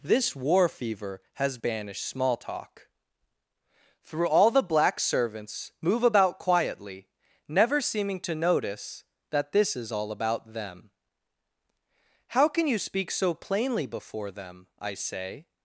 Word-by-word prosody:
This 245 - +3
war 170 +8 +4
fever 105 - -7
has 140 -2 -1
banished 110 -4 -4
small 130 -2 0
talk. - - -10 1.2
Through 170 +2 -1
all 215 +4 +7
the 270 +3 +5
black 160 -4 +2
servants 110 -3 -1
move 215 +9 +1
about 195 -6 +5
quietly, 100 - -1 0.4
never 225 - +4
seeming 200 -7 -1
to 170 -3 -3
notice 160 - -1 0.3
that 145 -1 -1
this 205 -6 +3
is 115 -2 -7
all 105 0 -3
about 110 +1 -3
them. 100 -6 -9 1.4
"How 265 +6 +5
can 320 +1 0
you 240 -6 +2
speak 195 -2 -3
so 180 -3 +1
plainly 205 - -1
before 105 -5 -8
them?" 90 -1 -14
I 105 -1 -5
say. 95 - -6
145 Hz, 135 wpm, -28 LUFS, -, 1.4 s, all